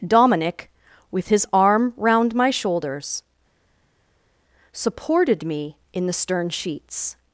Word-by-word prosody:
Dominic, 180 -6 +3 0.4
with 185 -1 -4
his 210 -1 +3
arm 210 +6 +5
round 230 +1 +3
my 250 +2 +3
shoulders, 170 - -3 1.5
supported 310 - 0
me 150 -2 -6 0.2
in 180 -1 -2
the 180 - -2
stern 175 0 -2
sheets. 160 - -6
190 Hz, 105 wpm, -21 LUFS, 170-230 Hz, 1.5 s, arm